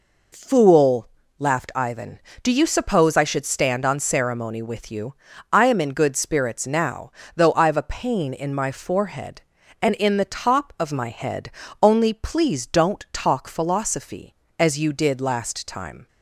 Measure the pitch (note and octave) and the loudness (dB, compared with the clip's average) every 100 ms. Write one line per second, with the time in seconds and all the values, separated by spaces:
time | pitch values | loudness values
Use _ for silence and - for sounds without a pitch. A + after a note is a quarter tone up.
0 | _ _ _ - - C4 G#3 D#3+ C#3 B2 | _ _ _ -20 2 6 8 8 6 2
1 | - _ _ _ C#3+ B2+ - C3 B2 A2+ | -4 _ _ _ -2 -2 -4 -6 -6 -6
2 | G#2+ F#2+ - - B3 B3 D#4+ - - G3+ | -14 -16 -20 -6 -2 2 2 0 0 4
3 | D#3+ D#3 D3+ D3 - - C#3 B2 C3+ C#3 | 4 4 0 -2 -6 -2 -2 0 -2 -2
4 | - D3 B2 A#2+ A2+ A2+ A2+ A2+ - G#2+ | -2 -2 -2 -4 -8 -8 -10 -12 -10 -10
5 | A2+ - _ - - F#3+ B3 A3 D3 C3+ | -10 -12 _ -20 0 2 4 2 -2 0
6 | D3+ C3 - D3+ B2 - C3 D3+ D3+ F2+ | 0 0 -4 -2 -2 -6 -4 -2 -2 -6
7 | F2 - - - E3 - D#3+ D3+ - - | -16 -20 -14 2 4 6 2 2 -4 -8
8 | B3 A3 C#3+ B2 C#3+ C#3 C3+ - - F#3 | -4 -2 -4 -6 -6 -4 -6 -6 -4 -2
9 | G3 D3 G2 - _ _ _ _ G3 G#3 | -2 -8 -12 -16 _ _ _ _ -2 0
10 | G#3 G3+ F#3+ - A#3+ C4 - - D#3+ C#3+ | 0 0 -2 -2 0 0 -2 -8 -6 -4
11 | A#2 - B2 G2+ - - - - G#3 A3+ | -6 -8 -8 -8 -10 -20 -20 2 4 4
12 | A3+ G#3+ - D#4 D#4 C#3 - E3+ E3 G#3 | 2 -2 -6 0 0 0 0 2 2 -2
13 | - - F3 C3+ - - E3 F#3+ G#3 C#3+ | -12 -4 -2 -2 -4 -6 -2 -2 -4 -8
14 | - G#2 - _ _ - E3 C#3+ D#3 C#3 | -10 -16 -16 _ _ 0 0 2 -4 0
15 | D3+ B2+ C3+ A#2+ A2+ - - G2 E2+ C2 | -2 0 -4 -4 -6 -10 -12 -12 -12 -14
16 | - _ | -20 _